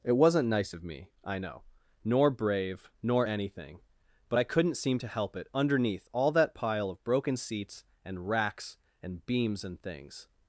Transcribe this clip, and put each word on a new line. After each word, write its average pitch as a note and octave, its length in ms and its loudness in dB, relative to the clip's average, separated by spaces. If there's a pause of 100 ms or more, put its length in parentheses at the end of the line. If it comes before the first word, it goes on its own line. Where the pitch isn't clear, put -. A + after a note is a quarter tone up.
It A2+ 100 2
wasn't D3+ 360 6
nice G#2+ 240 0
of E2 100 -14
me, E2 260 -10 (140)
I G2 140 -4
know, E2 260 -8 (400)
nor C3 280 4
brave, G2 580 -2 (140)
nor A#2+ 240 2
anything, G2 540 -6 (500)
but A#2 100 4
I B2 60 4
couldn't E3 320 2
seem B2+ 240 0
to A#2+ 80 -6
help G#2 300 -4
it F2 160 -8
underneath C3 580 2
all C3 220 2
that D#3+ 200 4
pile G#2+ 360 -2
of F#2 140 -12
broken C3 340 0
seats - 460 -8 (200)
and F#2 240 -8
racks G#2+ 500 -2 (240)
and F2+ 240 -10
beams A#2 380 0
and F#2 180 -10
things. C#2+ 460 -12 (220)